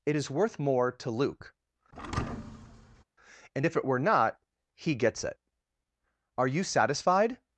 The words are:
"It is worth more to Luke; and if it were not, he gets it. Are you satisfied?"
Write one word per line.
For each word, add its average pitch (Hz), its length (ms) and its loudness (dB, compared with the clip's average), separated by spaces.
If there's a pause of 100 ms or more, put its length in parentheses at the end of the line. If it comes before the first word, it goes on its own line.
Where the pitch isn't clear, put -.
"It 147 140 0
is 143 140 -2
worth 180 300 -2
more 127 340 2
to - 180 -8
Luke; 117 420 -2 (2000)
and 135 100 0
if 160 140 0
it - 80 -2
were 127 180 2
not, 151 380 2 (340)
he 160 180 -2
gets 113 300 0
it. - 160 -8 (960)
Are 127 100 2
you 156 160 -2
satisfied?" 185 760 2 (180)